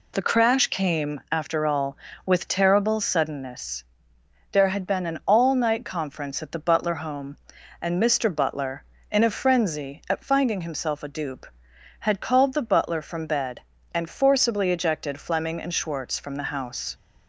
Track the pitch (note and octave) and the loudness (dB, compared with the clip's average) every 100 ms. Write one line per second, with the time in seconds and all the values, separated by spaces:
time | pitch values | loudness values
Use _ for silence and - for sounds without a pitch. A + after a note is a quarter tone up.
0 | _ - - A3+ A3+ C4 - - F#3+ E3 | _ -4 0 4 4 4 0 0 0 0
1 | D3 D3 _ D#3+ D3+ D#3 D3+ C#3+ C#3 - | -2 -6 _ -4 -2 0 0 0 -2 -6
2 | - - - F3+ - - F#3+ G3+ G3+ A3 | -20 -12 0 0 0 2 4 4 4 -2
3 | - E3+ D#3+ D3 C3 B2 - - _ _ | 0 0 0 -4 -8 -10 -10 -12 _ _
4 | _ _ _ _ _ G3 F#3+ G3 F#3 F#3 | _ _ _ _ _ 2 2 0 -2 -2
5 | F3 E3 - A3 B3+ C4 A#3 A3+ - F3+ | 0 -4 2 4 6 4 2 0 -2 -4
6 | D3+ - C#3+ - D3+ D#3+ D#3+ E3 E3+ D#3 | -4 -6 -8 -6 -6 -4 2 2 2 -4
7 | D#3 C#3+ C#3 C#3+ - - - - E3+ F3 | -4 -6 -8 -12 -18 -20 -20 -8 -2 0
8 | A#3 - G#3 D3+ C3+ - C3+ C3+ - _ | 2 2 0 0 -2 0 -6 -6 -16 _
9 | _ G#3 A3+ - C4+ B3+ G3+ D3+ C#3 C#3+ | _ 2 2 2 2 2 2 -4 -8 -12
10 | - D3+ - C#4 B3+ G3 E3+ D#3 D#3+ D3 | -6 -6 0 2 2 -2 -4 -4 -4 -4
11 | D3 D3+ C#3+ B2+ - _ _ - - - | -6 -4 -6 -6 -14 _ _ -20 -20 -4
12 | - G3+ - B3+ C4+ D4 A#3+ F3+ - E3 | -2 -2 2 4 4 2 2 2 2 -4
13 | - E3 D#3 D3 C3 B2 _ _ _ E3+ | -4 -6 -2 -2 -2 -8 _ _ _ -6
14 | E3+ - C4+ C4+ - G#3 F#3 F3+ E3+ D#3 | -6 2 4 4 2 0 0 0 0 -2
15 | D3+ C#3+ - E3 D#3+ E3+ F3 - E3 C#3 | -4 -8 -4 -2 -2 -6 -4 -6 -4 -6
16 | B2+ - C#3+ C#3 C#3 C#3+ B2 B2+ - - | -6 -8 -6 -6 -6 -6 -8 -8 -10 -12
17 | _ _ | _ _